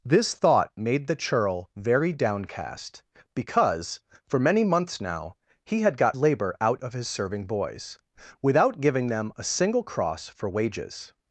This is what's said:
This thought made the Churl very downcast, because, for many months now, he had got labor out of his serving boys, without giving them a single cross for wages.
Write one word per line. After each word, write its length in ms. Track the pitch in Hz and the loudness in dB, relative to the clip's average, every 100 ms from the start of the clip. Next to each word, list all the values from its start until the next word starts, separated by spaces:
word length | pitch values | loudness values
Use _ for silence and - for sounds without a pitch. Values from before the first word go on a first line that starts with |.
This 300 | 123 170 226 | 4 4 4
thought 380 | - 175 120 80 | 2 6 6 4
made 300 | - 113 131 | -2 0 0
the 100 | 139 | 0
Churl 540 | 165 - 123 101 90 90 | -4 0 0 2 -2 -8
very 360 | 101 104 127 165 | -6 0 2 2
downcast, 920 | 147 117 101 95 - 69 - - - _ _ _ | 0 -2 -2 -6 -10 -10 -12 -16 -18 _ _ _
because, 640 | - - 233 151 82 92 - _ _ _ | -8 -2 2 2 0 -6 -12 _ _ _
for 120 | 135 | 2
many 240 | 135 214 | 4 4
months 360 | 214 170 175 - | 2 2 0 -6
now, 360 | 95 82 80 - _ _ | -6 -6 -8 -14 _ _
he 180 | - 220 | -6 0
had 140 | 214 | 0
got 220 | 131 127 | 2 0
labor 400 | 131 151 135 98 - | 4 2 2 -2 0
out 200 | 110 127 | 0 0
of 100 | 127 | -6
his 160 | 123 117 | -8 -8
serving 380 | - 98 101 95 | -6 -4 -4 -4
boys, 520 | 104 80 55 - - _ _ - - | -4 -4 -6 -16 -18 _ _ -20 -2
without 400 | 135 139 247 175 | 2 4 4 4
giving 280 | 139 131 123 | 2 2 0
them 240 | 110 110 - | -2 -4 -8
a 60 | |
single 400 | - - 190 240 | -6 0 2 0
cross 460 | - - 85 80 - | -2 -2 -2 -4 -12
for 200 | - 101 | -8 -4
wages. 640 | 98 113 95 53 - - _ _ | 0 -2 -2 -10 -12 -18 _ _